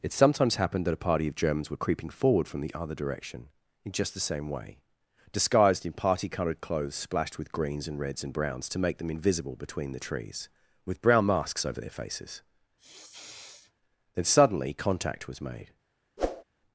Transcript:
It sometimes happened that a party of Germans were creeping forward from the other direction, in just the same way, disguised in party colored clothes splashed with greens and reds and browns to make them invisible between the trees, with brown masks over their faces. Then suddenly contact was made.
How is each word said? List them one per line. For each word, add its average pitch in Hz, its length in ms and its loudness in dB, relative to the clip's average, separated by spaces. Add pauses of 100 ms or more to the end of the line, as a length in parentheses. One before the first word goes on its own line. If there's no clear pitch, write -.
It - 120 -4
sometimes 143 420 6
happened 90 300 0
that 82 100 2
a 90 140 -2
party 78 180 4
of 71 80 -4
Germans 76 340 0
were 73 80 -6
creeping 82 320 -2
forward 98 380 2
from 71 140 -6
the 78 120 -6
other 78 220 -6
direction, 69 540 -6 (360)
in 101 60 -6
just - 240 -2
the 98 40 -10
same 73 300 -4
way, 55 300 -8 (520)
disguised 101 540 4
in 82 80 -4
party 95 340 0
colored 82 320 -2
clothes 73 360 -4
splashed - 420 -4
with 76 140 -8
greens 73 360 -2
and 73 120 -6
reds 69 240 -4
and 69 100 -8
browns 69 360 -2
to - 100 -4
make 87 180 2
them 82 140 -4
invisible 80 440 0
between 71 360 -6
the 65 80 -8
trees, 58 500 -8 (360)
with 92 160 -6
brown 113 260 8
masks 80 380 2
over 58 160 -4
their 57 100 -8
faces. - 520 -10 (1700)
Then 90 100 0
suddenly 87 500 4
contact - 520 -2
was 67 140 -12
made. 62 320 -10 (1040)